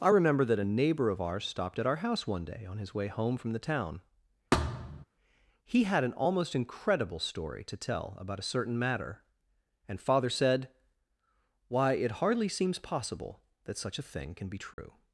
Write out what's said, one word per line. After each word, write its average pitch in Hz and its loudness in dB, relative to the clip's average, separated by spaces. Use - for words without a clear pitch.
I 180 6
remember 160 8
that 110 4
a 101 2
neighbor 123 2
of 95 0
ours 87 -2
stopped 92 -4
at 120 0
our 147 0
house 226 -2
one 87 -2
day 95 -10
on 95 -8
his 101 -8
way 101 -2
home 113 -2
from 120 -6
the 113 -4
town. 92 -4
He 240 4
had 185 4
an 123 0
almost 175 0
incredible 120 0
story 73 -6
to 107 -10
tell 98 -4
about 98 -6
a - -6
certain 120 -2
matter, 120 -2
and 101 -6
father 131 4
said: 131 2
"Why, 135 4
it 110 0
hardly 214 2
seems 185 0
possible 104 -6
that - -8
such - -6
a - -10
thing 76 -8
can 98 -8
be 92 -8
true." - -12